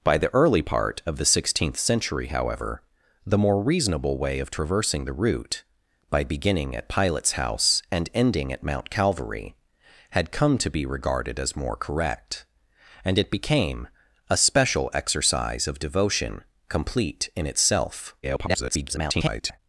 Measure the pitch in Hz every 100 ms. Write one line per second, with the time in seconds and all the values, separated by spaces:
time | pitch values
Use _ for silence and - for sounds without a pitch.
0 | 78 78 80 123 160 95 73 58 53 -
1 | - 71 80 87 - - 80 - - 117
2 | - 71 62 65 62 - - - _ _
3 | _ _ - 101 104 101 110 180 117 76
4 | 69 67 69 67 69 - 78 98 - 73
5 | 65 67 113 67 - - _ _ _ _
6 | _ 73 67 73 98 92 67 58 - -
7 | 98 73 - - 62 55 - - - 90
8 | 82 110 123 85 67 65 73 69 - -
9 | 98 85 57 53 - - _ _ _ -
10 | _ 92 82 - 147 127 - 78 65 67
11 | 67 65 60 62 67 - 65 53 - 76
12 | 78 55 _ - - _ _ _ - -
13 | 95 95 98 101 - 151 78 60 60 _
14 | _ _ _ 90 - 139 127 76 65 71
15 | - 76 - 67 57 60 - 71 76 85
16 | 101 - 57 50 - _ _ 82 73 131
17 | 90 - - - 73 - - 101 - -
18 | - - - - - - - 78 69 -
19 | 78 - - 57 - -